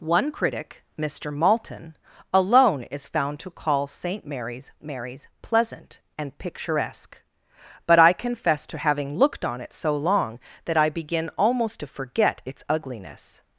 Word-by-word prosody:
One 175 - +2
critic - - -4 0.2
(Mister 150 -1 -3
Malton) 165 0 0 0.4
alone 190 - +6
is 140 0 -6
found 140 +1 -2
to 185 - -10
call 145 -4 0
Saint 180 +7 -5
Mary's 130 -2 -7
Mary's 130 -3 -9
pleasant 225 0 -1 0.2
and 145 -2 -7
picturesque; 160 -4 -4 0.6
but 170 0 +7
I 165 +2 +10
confess 200 -9 -1
to 155 - -7
having 145 -1 0
looked 275 - +2
on 120 +1 -3
it - - -10
so 150 -2 0
long 145 - 0 0.2
that 165 -1 0
I 155 0 +6
begin 165 +1 -3
almost 225 +1 +2
to 150 - -5
forget 135 - 0
its 130 - -8
ugliness. 130 -10 -5
155 Hz, 145 wpm, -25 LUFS, 140-185 Hz, 0.6 s, I